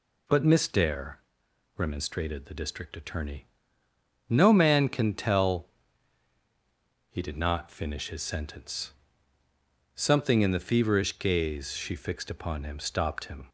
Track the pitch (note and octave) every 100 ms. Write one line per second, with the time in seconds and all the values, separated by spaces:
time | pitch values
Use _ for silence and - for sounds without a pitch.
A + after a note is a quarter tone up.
0 | _ _ _ C#3+ D#3 D#3+ - G2+ D#2+ C#2
1 | C#2 - _ _ _ _ _ - E2 C#2+
2 | - - D#2+ D2 C#2 D2 D2+ - F2+ -
3 | - F2 D2 C#2+ _ _ _ _ _ _
4 | _ _ _ A#2 G3+ G#3 D#3 D3 C#3 -
5 | A2 G2 - G2 F#2+ F2+ - _ _ _
6 | _ _ _ _ _ _ _ _ _ _
7 | _ - F2 D#2 F2 E2+ - - D2+ D2
8 | - D#2+ - E2 D2 C#2+ - - - _
9 | _ _ _ _ _ _ _ _ _ -
10 | - D3 C#3+ A2+ G2+ F2+ - A#2+ G#2+ G2+
11 | F#2+ - G2 F2 D#2+ D2 C2+ - - E2+
12 | - E2+ - - E2+ D#2 C#2+ D2+ - -
13 | D#2 - - C#2+ C2+